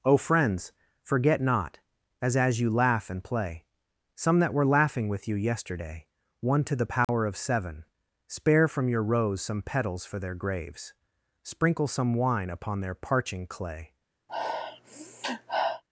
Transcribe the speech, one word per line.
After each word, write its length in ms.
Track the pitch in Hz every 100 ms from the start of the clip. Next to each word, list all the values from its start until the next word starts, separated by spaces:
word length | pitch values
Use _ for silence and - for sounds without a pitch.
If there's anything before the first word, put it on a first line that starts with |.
O 140 | 131 139
friends, 540 | - 165 131 90 - _ _ _
forget 380 | - 135 139 156
not, 360 | 131 117 82 - _ _ _ _
as 120 | 123
as 240 | 127 127 117
you 120 | 120
laugh 400 | 113 127 113 -
and 120 | 92
play. 420 | - 120 92 82 _ _ _ _ _
Some 240 | - 165 175
that 140 | 170
were 120 | 139
laughing 440 | 135 143 151 131 107
with 180 | 101 -
you 80 |
yesterday, 720 | 104 110 113 - 90 80 80 _ _ _ _
one 240 | 120 143
to 120 | 143
the 120 | 131
power 400 | 107 - 120 120
of 100 | 107
seven, 500 | 95 - 120 90 78 - _ _ _ _
Spare 360 | - - 156 160
from 220 | - 127
your 140 | 117
rose 380 | 107 117 110 95
some 220 | - 104
petals 420 | - 139 107 90
for 140 | - 101
their 160 | 92
graves. 580 | 90 98 92 82 82 - _ _ _ _ _
Sprinkle 440 | - - 165 165 147
some 260 | - 123
wine 380 | 117 127 117 90
upon 300 | 87 - 101
their 140 | 95
parching 520 | 87 - 131 - 92 92
clay. 480 | - 90 80 78 _ _ _ _ - - - - - _ 294 311 - - 233 - - - - _